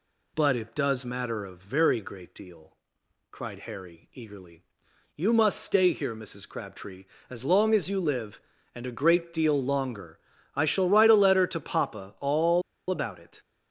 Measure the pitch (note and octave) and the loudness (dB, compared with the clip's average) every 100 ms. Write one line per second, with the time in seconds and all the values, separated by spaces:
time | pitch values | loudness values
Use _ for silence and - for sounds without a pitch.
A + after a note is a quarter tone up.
0 | _ _ _ - D3 B2 G#2+ - C#3+ C3 | _ _ _ 0 2 2 -2 -2 0 0
1 | B2 B2+ A#2+ A2 G2 F2+ F#2+ C3+ D#3+ A#2+ | -2 -4 -4 -4 -6 -12 -6 2 2 2
2 | F#2+ G2 F2+ - F#2 E2 D#2 _ _ _ | -4 -12 -12 -12 -12 -14 -20 _ _ _
3 | _ _ _ - A#2+ G2+ A#2 G2+ F#2 E2 | _ _ _ -8 -8 -8 -8 -8 -10 -16
4 | _ C#3 A2 G2+ F2 E2+ _ _ _ _ | _ -14 -12 -12 -14 -18 _ _ _ _
5 | _ - F#3 A3+ G#3+ - - F#3 F#3 D3+ | _ -4 2 4 4 2 2 4 4 2
6 | C3+ A2 A2 G#2+ - A#2+ G2+ - G2+ F#2 | -4 -6 -10 -10 -10 -10 -10 -10 -12 -12
7 | G2+ - _ A#2+ C3 F#3+ A3 A3 E3+ G3 | -18 -20 _ -8 2 2 4 2 0 -2
8 | E3 B2+ A2 - _ _ _ A#2+ B2 A#2+ | 0 -2 -6 -14 _ _ _ -10 -8 0
9 | D3+ F3 E3+ E3 D#3 C#3+ B2+ C#3 C3 G#2 | 4 4 0 0 2 2 0 -2 -2 -6
10 | E2+ D#2 _ _ _ - D3+ - F3+ G#3 | -12 -18 _ _ _ -2 0 2 4 6
11 | A3 G#3+ G3 F#3+ F3+ E3 - E3 C#3+ G#2 | 6 6 6 4 2 -2 -2 -2 -2 -6
12 | G2 - C#3 D3+ E3 F3 - _ - E3 | -14 -6 -2 2 2 0 -2 _ -4 -2
13 | A#2 F2+ - - _ _ _ | -4 -6 -18 -20 _ _ _